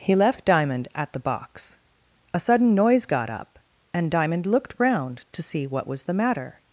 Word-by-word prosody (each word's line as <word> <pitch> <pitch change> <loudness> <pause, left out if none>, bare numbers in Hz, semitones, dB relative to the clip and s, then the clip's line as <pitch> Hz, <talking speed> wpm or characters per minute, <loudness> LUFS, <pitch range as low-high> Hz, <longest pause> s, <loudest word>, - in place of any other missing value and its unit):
He 195 - +3
left 210 +7 +3
Diamond 145 -9 +3
at 150 -1 -5
the 135 - -6
box. 125 - -6 0.6
A 175 - +1
sudden 240 +4 +5
noise 230 +5 +5
got 120 -6 -1
up, 110 -3 -11 0.3
and 170 -1 -1
Diamond 170 +2 0
looked 250 +6 +1
round 135 - 0
to 170 - -6
see 155 -3 -2
what 135 -1 -5
was 135 0 -8
the 175 - -3
matter. 235 +6 -2
170 Hz, 185 wpm, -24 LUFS, 135-220 Hz, 0.6 s, sudden